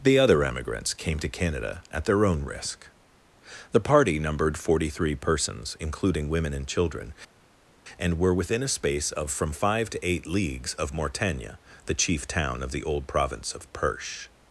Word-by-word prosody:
The 135 0 +8
other 130 - +8
emigrants 65 -2 -2
came 80 -3 -3
to - - -3
Canada 85 -4 -3
at 80 +1 -5
their 105 +4 +5
own 85 -8 +2
risk. 70 - -7 0.8
The - - +4
party 140 - +6
numbered 75 0 0
forty 80 -1 +2
three 75 0 -1
persons, 70 - -1
including 80 0 -1
women 80 -2 -1
and 70 -1 -7
children, 85 +2 -2 0.8
and 85 -1 0
were 90 +2 +4
within 95 +6 0
a 135 - -2
space 75 - +1
of 75 -1 -3
from 85 -2 -1
five 105 +7 +1
to - - -4
eight 85 -3 0
leagues 80 -9 -2
of 75 -3 -4
Mortagne, 75 -2 -3 0.3
the - - -1
chief - - +2
town 60 +1 -1
of 65 0 -6
the 75 - -4
old 75 -2 -3
province - - -1
of - - -15
Perche. - - -4
80 Hz, 175 wpm, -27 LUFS, 75-90 Hz, 0.8 s, The